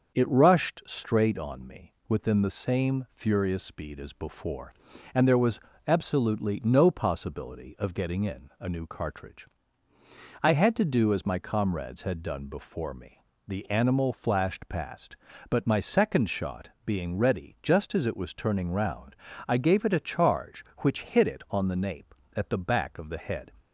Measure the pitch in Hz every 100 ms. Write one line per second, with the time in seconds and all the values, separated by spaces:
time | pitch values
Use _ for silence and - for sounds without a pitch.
0 | _ - 127 127 165 180 - - - -
1 | - 113 110 104 76 64 64 95 - _
2 | _ 110 - 104 101 - - 127 131 135
3 | 123 _ 110 104 98 92 - - 76 69
4 | 69 - 80 - 85 67 - _ _ -
5 | - 131 131 123 120 107 - _ - 160
6 | - 147 113 110 107 101 113 131 175 -
7 | 101 82 - 73 62 120 127 - 101 85
8 | 87 90 101 69 73 _ 90 85 80 -
9 | 80 - 55 - - _ _ _ _ _
10 | _ - - - 156 147 214 226 175 123
11 | 107 101 101 90 - 107 98 85 64 62
12 | - 87 82 71 71 73 - - 78 64
13 | 60 _ _ _ - 98 - 104 123 135
14 | 131 - - 98 95 - - 95 69 -
15 | - - _ - - 123 110 107 - -
16 | 214 165 104 - 71 57 - _ - 101
17 | 87 90 123 98 71 _ - 185 - 196
18 | 117 - 92 - 113 101 87 92 104 60
19 | - - - - - 123 156 202 214 180
20 | - - 165 76 - - - - 143 -
21 | - 240 196 67 - 101 95 92 98 80
22 | - _ _ - - 101 90 113 69 -
23 | 78 80 - 80 - - _